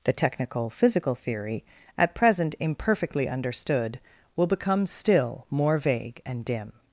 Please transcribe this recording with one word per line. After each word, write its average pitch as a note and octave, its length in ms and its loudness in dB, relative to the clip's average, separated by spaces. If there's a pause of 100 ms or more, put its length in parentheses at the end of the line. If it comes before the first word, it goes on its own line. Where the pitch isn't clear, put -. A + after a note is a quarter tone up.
The B2+ 100 2
technical B2 560 -2
physical E3 480 2
theory, A2 500 -6 (320)
at F3 180 2
present F3 440 2
imperfectly D#3+ 680 -2
understood, B2+ 720 -2 (380)
will F3 100 2
become G3 400 0
still C3 640 2
more D3 260 2
vague A#2+ 480 -2
and B2 200 -6
dim. A2 280 -4 (200)